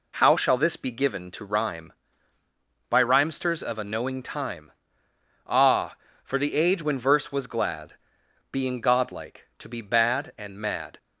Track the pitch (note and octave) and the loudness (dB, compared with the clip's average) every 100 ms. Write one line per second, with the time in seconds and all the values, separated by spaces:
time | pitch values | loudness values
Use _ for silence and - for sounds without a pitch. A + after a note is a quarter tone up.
0 | _ - C3+ E3 - B2+ E3 - C3 A#2 | _ 4 4 6 2 2 2 0 -6 0
1 | C3+ G2 F2+ - G2 G#2+ A2 E2 E2 _ | -2 0 -10 -12 -2 -2 -2 -6 -14 _
2 | _ _ _ _ _ _ _ _ _ B2 | _ _ _ _ _ _ _ _ _ 2
3 | A#2+ C3+ D3+ - F3 E3 B2 A2 G2+ A2 | 4 4 2 -2 -4 -4 -4 -6 -4 -2
4 | B2+ C3 - D3+ B2+ E2+ D2+ _ _ _ | -2 -4 -8 -6 -6 -8 -14 _ _ _
5 | _ _ _ _ - B2 C3+ A2+ F2 - | _ _ _ _ 0 4 6 4 -2 -12
6 | _ _ - C3+ C#3+ C#3+ E3+ F#3 D3+ C#3 | _ _ -4 -2 0 2 2 0 -2 0
7 | B2+ D3 - C#3 A#2+ A#2 F#2+ D#2+ D2+ - | 2 2 2 -6 -4 -2 -2 -4 -12 -20
8 | _ _ _ _ _ C3+ B2+ B2+ A#2+ B2+ | _ _ _ _ _ -4 -2 0 2 2
9 | B2+ F2 D#2 - _ _ A2+ A#2 G#2 A#2 | 0 -6 -12 -16 _ _ -10 -10 0 2
10 | A#2 C3 C3 - G#2 G2 G#2+ F2+ D#2 - | 4 0 -6 -14 -12 -6 -6 -6 -8 -16
11 | _ _ | _ _